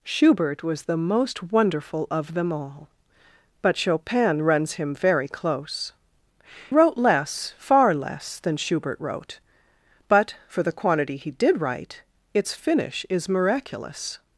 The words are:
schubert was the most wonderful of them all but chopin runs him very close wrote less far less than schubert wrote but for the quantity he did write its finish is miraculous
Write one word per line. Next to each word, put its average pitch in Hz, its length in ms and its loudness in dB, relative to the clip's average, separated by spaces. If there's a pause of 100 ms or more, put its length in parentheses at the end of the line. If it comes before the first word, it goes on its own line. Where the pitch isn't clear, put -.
schubert 180 600 2
was 165 200 -4
the 165 140 -2
most 190 540 -2
wonderful 165 580 0
of 160 240 -4
them 175 180 -2
all 147 380 -10 (720)
but 180 160 0
chopin 175 640 0
runs 156 320 2
him 143 220 -6
very 151 320 2
close - 680 -6 (760)
wrote 311 280 4
less 175 600 0
far 262 360 4
less 143 440 -8
than 160 180 -2
schubert 147 440 -4
wrote - 380 -10 (720)
but 208 260 6 (120)
for - 160 -2
the 165 100 0
quantity 147 440 0
he 143 140 -10
did 247 300 2
write 135 420 -6 (320)
its 202 200 0
finish - 540 -2
is 180 200 -2
miraculous 190 920 -4 (180)